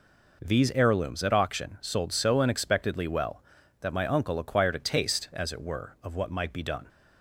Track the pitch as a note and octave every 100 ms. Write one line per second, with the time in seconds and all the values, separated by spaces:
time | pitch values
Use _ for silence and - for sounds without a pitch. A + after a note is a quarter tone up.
0 | _ _ _ _ F2 A2+ C3+ C3 A#2+ G2+
1 | D2 D#2+ F#2+ G#2 F#2 - - G2 - G#2
2 | F2 - A2 C3 B2+ A2 - G2 G#2+ F2
3 | E2+ D#2+ A#1 - _ - _ _ F#2 F#2
4 | F2+ D3+ A#2+ E2 D#2+ G#2 F#2+ D#2+ - -
5 | - - - - E2 D#2 E2 D2+ - -
6 | G2 E2+ F#2 F#2 E2+ F2+ D#2+ C#2 G1+ _
7 | _ _